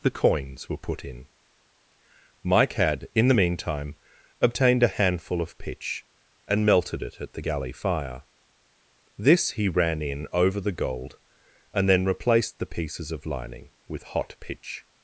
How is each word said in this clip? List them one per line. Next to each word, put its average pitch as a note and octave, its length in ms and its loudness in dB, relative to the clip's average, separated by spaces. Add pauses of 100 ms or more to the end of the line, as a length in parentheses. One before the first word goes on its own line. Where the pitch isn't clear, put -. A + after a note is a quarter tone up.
The B2+ 100 2
coins C#2 580 0
were D#2+ 80 -4
put - 280 -6
in. B1 220 -12 (1160)
Mike G2+ 300 4
had, D#2 400 0
in A2+ 140 4
the C3+ 60 4
meantime, E2+ 680 0 (440)
obtained B2 420 2
a A#2 60 4
handful F2+ 520 0
of - 180 -6
pitch - 480 -8 (400)
and G#2+ 180 0
melted F#2 380 2
it - 180 -10
at C#2+ 120 -10
the - 100 -8
galley C#2+ 320 -4
fire. C#2 520 -4 (960)
This C3+ 340 4
he G#2 180 0
ran E2 320 0
in C#2+ 320 -4
over F#2 260 2
the F#2+ 140 -4
gold, C2 440 -6 (560)
and G2 160 2
then F#2 160 4
replaced A2+ 540 0
the - 60 -2
pieces D#2+ 460 -6
of D2+ 140 -8
lining B1+ 460 -8 (160)
with D2 160 -8
hot - 360 -6
pitch. - 460 -12 (180)